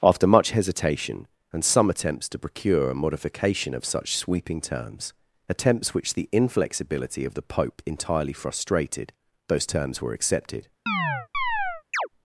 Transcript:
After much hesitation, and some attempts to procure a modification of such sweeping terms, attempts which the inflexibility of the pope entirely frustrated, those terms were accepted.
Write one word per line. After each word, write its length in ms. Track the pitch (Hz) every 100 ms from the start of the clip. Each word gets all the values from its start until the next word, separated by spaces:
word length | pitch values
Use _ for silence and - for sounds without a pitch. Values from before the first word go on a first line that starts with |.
After 220 | 90 87
much 240 | 95 107 -
hesitation, 760 | 113 92 - 78 73 - 50 - _ _
and 100 | 82
some 240 | - 123 107
attempts 400 | 85 80 69 -
to 100 | -
procure 500 | 80 - 104 82 65
a 60 |
modification 800 | 65 78 73 - - 101 98 -
of 100 | 64
such 320 | - - - -
sweeping 420 | - 90 - 82
terms, 540 | - 65 57 52 - _ _ _ -
attempts 460 | - 131 120 -
which 220 | - -
the 120 | - 78
inflexibility 920 | 104 123 - 78 - 69 73 64 -
of 120 | 67
the 80 | -
pope 400 | - - 78 -
entirely 480 | - 78 - 80 71
frustrated, 800 | 73 73 - - 87 69 - - _ _ _ -
those 200 | 73 -
terms 340 | 80 69 64
were 120 | 60
accepted. 560 | 55 - 85 - 57 - _ - 1077 1017 762 679 1077 1017 880 762 659 605 - - _